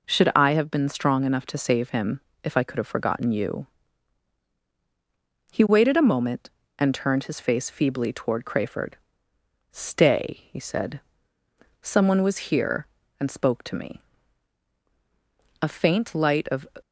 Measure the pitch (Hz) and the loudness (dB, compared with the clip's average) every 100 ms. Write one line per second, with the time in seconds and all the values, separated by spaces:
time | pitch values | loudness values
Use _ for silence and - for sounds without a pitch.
0 | - - 180 - 143 156 151 151 139 - | -4 2 2 4 0 0 -2 -2 -4 -2
1 | 147 135 135 131 - 147 - 120 120 120 | 0 0 0 -4 -6 -8 -2 -2 0 -4
2 | 104 139 _ _ 151 - 123 123 123 113 | -4 -6 _ _ -4 -2 -2 -6 -6 -4
3 | - - 120 107 101 - 135 _ _ _ | -4 -2 -2 -2 -4 -6 -10 _ _ _
4 | _ _ _ _ _ _ _ _ _ _ | _ _ _ _ _ _ _ _ _ _
5 | _ _ _ _ _ - 214 208 240 294 | _ _ _ _ _ 2 4 6 6 4
6 | 277 127 120 123 - _ _ - 143 135 | 4 2 0 -4 -10 _ _ 0 0 0
7 | 135 135 - 151 - 120 - - 139 131 | 0 0 -2 -4 0 0 -2 -2 -2 0
8 | 117 - - 113 - - 104 - - - | -4 -4 -4 -4 -2 -2 -2 -6 -8 -10
9 | _ _ _ _ _ _ _ - - - | _ _ _ _ _ _ _ -16 -12 4
10 | 151 117 - - _ - - - 101 143 | 6 6 -2 -12 _ -14 -8 -6 -6 -10
11 | _ _ _ _ _ _ _ _ - 208 | _ _ _ _ _ _ _ _ 0 2
12 | 190 190 190 196 - 139 - - - _ | 4 4 0 -2 -2 -2 0 -4 -8 _
13 | _ _ 139 - 135 117 - - - - | _ _ -8 0 0 0 -8 -10 -10 -16
14 | _ _ _ _ _ _ _ _ _ _ | _ _ _ _ _ _ _ _ _ _
15 | _ _ _ _ _ _ 156 - 165 190 | _ _ _ _ _ _ -4 2 2 2
16 | 233 160 151 151 - 135 - - _ | 0 0 2 2 -2 -6 -6 -20 _